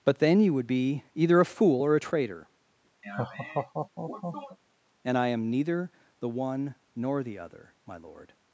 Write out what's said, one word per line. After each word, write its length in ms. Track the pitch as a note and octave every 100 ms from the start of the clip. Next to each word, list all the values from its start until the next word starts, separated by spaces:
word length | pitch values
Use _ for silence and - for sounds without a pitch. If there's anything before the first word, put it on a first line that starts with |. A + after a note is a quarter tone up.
"But 160 | - C#3
then 220 | D#3 F#3+
you 120 | G#3
would 140 | C3+ A#2+
be 360 | B2+ C3 C#3+ _
either 260 | - E3 F3
a 60 |
fool 380 | F3 - G3+ B2+
or 160 | C#3+
a 40 | D3+
traitor." 500 | - D#3+ A#2 E2+ D2+ _ _ _ _ _ G2+ G#2 A#2+ - - D3 - D#3 D3 - E3 - F3 D4 C#4 - _ _ _ _
"And 140 | B2+ B2+
I 120 | B2
am 200 | A#2 A2+
neither 420 | B2+ D3+ E3+ F3+ _ _ _
the 100 | A#2+
one 460 | A#2 C3 C3+ C#3 B2+ _
nor 280 | A#2+ B2+ C#3+
the 160 | B2 G2
other, 340 | E2+ E2 - _ -
my 100 | F2
lord. 380 | D#2+ D#2 - _ _